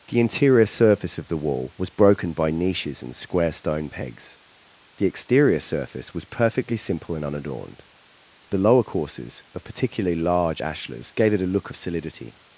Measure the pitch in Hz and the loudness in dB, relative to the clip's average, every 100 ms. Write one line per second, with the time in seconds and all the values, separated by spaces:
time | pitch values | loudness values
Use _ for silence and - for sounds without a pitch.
0 | - 117 117 - 143 123 110 - 113 101 | 0 2 2 4 4 6 4 4 4 4
1 | 87 - 73 82 73 65 64 - 92 - | 0 -8 -6 -4 -2 -2 -6 -6 -8 4
2 | 101 101 90 80 80 80 92 87 76 67 | 6 6 0 -2 0 0 -2 -2 -6 -8
3 | 62 64 - 87 82 - 82 78 76 90 | -10 -10 -4 0 0 -2 -4 -4 -6 -8
4 | 67 53 - - _ _ _ _ _ - | -10 -10 -16 -16 _ _ _ _ _ -2
5 | 95 - - 131 143 78 - 78 64 - | -2 -2 2 4 6 2 -2 -6 -6 -10
6 | - 82 - - 117 - 120 117 - 85 | -8 -10 -10 0 0 0 -4 -6 -4 -6
7 | - 78 73 73 69 62 50 50 _ _ | -4 -6 -4 -6 -8 -10 -12 -18 _ _
8 | _ _ _ _ _ 98 101 123 110 92 | _ _ _ _ _ 2 6 4 4 -4
9 | 73 - 60 - _ - - - 127 - | -4 -8 -10 -12 _ -14 -12 -4 -4 0
10 | 92 85 82 87 85 78 76 78 - 58 | -2 0 0 2 0 -2 -6 -8 -10 -10
11 | - - 110 104 92 95 - - 92 85 | -8 0 2 2 0 -2 -4 -8 -6 -6
12 | 76 - 58 - _ | -8 -12 -18 -18 _